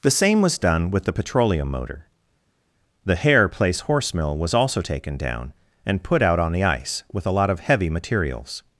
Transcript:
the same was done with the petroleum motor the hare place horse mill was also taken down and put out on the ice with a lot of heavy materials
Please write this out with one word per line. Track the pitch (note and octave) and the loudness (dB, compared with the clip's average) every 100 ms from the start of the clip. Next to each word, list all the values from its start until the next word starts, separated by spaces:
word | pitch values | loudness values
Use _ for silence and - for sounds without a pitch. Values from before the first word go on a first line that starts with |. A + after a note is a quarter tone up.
the | C#3 | 2
same | - G3+ G#3+ | 2 2 4
was | F#3+ - | 2 2
done | F#2 E2 E2+ | 0 2 0
with | G2 | 0
the | - | -2
petroleum | F2 - C3 A#2 E2 C#2 | -4 -2 2 2 0 -2
motor | C2+ B1 D2 - _ _ _ _ _ _ _ _ _ | -4 -6 -12 -18 _ _ _ _ _ _ _ _ _
the | F#2+ | -2
hare | F#2 D3 C3+ F#2+ | 2 4 4 4
place | - F#2 F2+ | 2 0 0
horse | - D3 - | -2 -2 0
mill | F2 D2+ D2 | -2 -2 -2
was | E2 | 0
also | A#2+ C3 - | 2 2 -2
taken | E2 C#2 - C#2+ | -4 -6 -6 -6
down | C2 A#1 B1+ - _ _ - | -6 -6 -10 -16 _ _ -4
and | G2 | -4
put | - E3+ | 0 2
out | G2 E2+ | 4 2
on | E2 | 2
the | F2 | 2
ice | F#2+ B1+ - - _ | 0 0 -4 -10 _
with | G2+ F#2+ | -6 -2
a | |
lot | F#2+ G2 | 0 0
of | F2+ | 0
heavy | - C3 F2 | 0 0 2
materials | E2 - A2 D2+ A#1 A1 - _ | -2 -2 -2 -2 -6 -12 -16 _